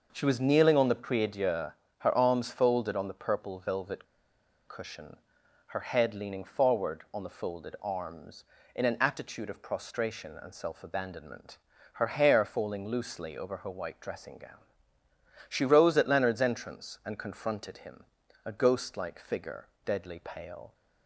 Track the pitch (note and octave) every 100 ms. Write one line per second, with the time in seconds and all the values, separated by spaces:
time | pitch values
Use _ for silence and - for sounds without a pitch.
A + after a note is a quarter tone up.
0 | _ - C#3+ A#2+ C3 D3 D#3+ D3 C3 A#2
1 | - A#2+ G#2+ G2+ F#2+ E2 D#2 - _ _
2 | - - B2+ B2 A#2 - B2 B2 G#2 G2
3 | G2 - - G#2 G2+ F#2+ F#2+ G2 F#2 F#2+
4 | - _ _ _ _ _ _ - F2+ -
5 | D2+ - _ _ _ _ _ G#2 - B2+
6 | A2+ G#2 G2+ F#2+ F#2+ - C3 A2+ F2 D#2
7 | - G#2+ F#2 - F#2+ E2+ E2+ - G#2 F#2+
8 | E2+ E2 E2 - _ _ _ - B2 A2+
9 | C3+ - - - G2+ G2 - F#2+ - -
10 | A2+ - D#2+ D#2 F2+ - E2 - F2 F#2+
11 | F#2+ F2 D2+ - - - _ _ - -
12 | A2+ C3+ D3 A#2+ G#2 B2 G#2 G2+ G2+ A#2+
13 | A#2 - D#2+ C#2 F#2 F#2+ G2+ F#2 E2+ -
14 | - - - - - - _ _ _ _
15 | _ _ _ - - - C3 D3 E3+ D3+
16 | B2+ C#3 B2 A2 B2+ A2+ - - - -
17 | - G#2+ G#2 - A2+ G#2 G2 - - -
18 | - _ _ _ A2 G#2 B2+ B2+ - -
19 | F2 - - G2+ E2 G#1+ - _ - G2+
20 | F2+ F2 - - E2+ F2 G#2 _ _ _